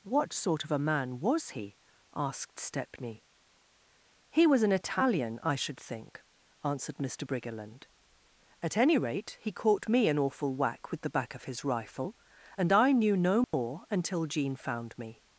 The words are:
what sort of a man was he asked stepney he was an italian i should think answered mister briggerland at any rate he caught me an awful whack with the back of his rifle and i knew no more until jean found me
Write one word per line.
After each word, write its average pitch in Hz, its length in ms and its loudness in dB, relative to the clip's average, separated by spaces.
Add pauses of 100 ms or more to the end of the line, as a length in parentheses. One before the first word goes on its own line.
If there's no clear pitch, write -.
what 233 300 0
sort 160 300 -2
of 151 80 -6
a 147 80 0
man 139 400 -2
was 262 320 -2
he 101 240 -10 (400)
asked - 440 -6
stepney - 640 -8 (1080)
he 330 160 6
was 262 160 6
an 208 80 4
italian 185 720 0
i 151 120 2
should - 240 -6
think - 440 -12 (400)
answered 143 360 -4
mister 135 240 -4
briggerland 113 680 -8 (760)
at 170 140 -2
any 277 200 4
rate 139 440 -2
he 214 100 -4
caught - 380 2
me 233 180 4
an 147 100 4
awful 139 380 0
whack 131 380 -2
with 165 80 -6
the 151 80 -4
back 131 260 -2
of - 100 -12
his 127 200 -8
rifle 131 500 -4 (420)
and 180 160 4
i 240 180 8
knew 220 240 4
no 185 260 4
more 143 480 -2
until 170 380 -2
jean 139 300 -2
found 117 420 -6
me 113 240 -12 (160)